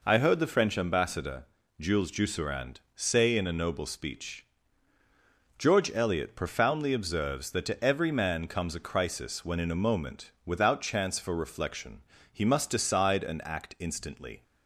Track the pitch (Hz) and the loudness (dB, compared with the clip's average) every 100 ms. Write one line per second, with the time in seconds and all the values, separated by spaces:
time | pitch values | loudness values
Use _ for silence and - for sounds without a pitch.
0 | - 110 151 180 160 - 110 104 90 90 | 4 4 6 4 2 2 2 2 0 2
1 | 90 - 71 65 - _ _ - 78 104 | 0 -2 -6 -10 -14 _ _ -8 2 2
2 | 90 - 104 - 73 67 64 62 _ - | 2 0 -2 0 -4 -4 -8 -14 _ -6
3 | - 120 117 117 90 82 85 80 71 - | 0 2 4 2 0 0 -2 -2 -8 -8
4 | 76 - - - _ _ _ _ _ _ | -10 -10 -12 -14 _ _ _ _ _ _
5 | _ _ _ _ _ - 143 196 - 113 | _ _ _ _ _ 0 6 6 4 0
6 | 117 85 64 - 90 - 120 151 143 127 | 2 2 -2 -6 -4 2 2 2 0 -2
7 | 90 85 71 67 - 92 85 101 127 143 | -2 -2 -2 -4 -4 -4 -4 0 2 2
8 | 170 139 95 82 82 98 87 82 - 98 | 0 2 0 0 -4 -4 -4 -6 -2 0
9 | 90 - 60 - 82 85 85 85 110 104 | 0 -4 -8 -8 -4 -2 0 0 0 0
10 | 69 55 - _ - 87 104 135 - 104 | -2 -10 -18 _ -6 2 2 2 -2 -2
11 | 95 - - 85 78 - 78 - 60 52 | -2 -4 -4 -4 -4 -4 -4 -4 -12 -16
12 | _ - - - 107 147 - 120 - 95 | _ -20 -20 0 2 2 2 -2 2 4
13 | 98 98 - 80 - 80 - - 87 - | 4 2 0 -6 -6 -8 -8 -8 -6 -6
14 | 78 - 64 53 _ _ | -8 -10 -12 -14 _ _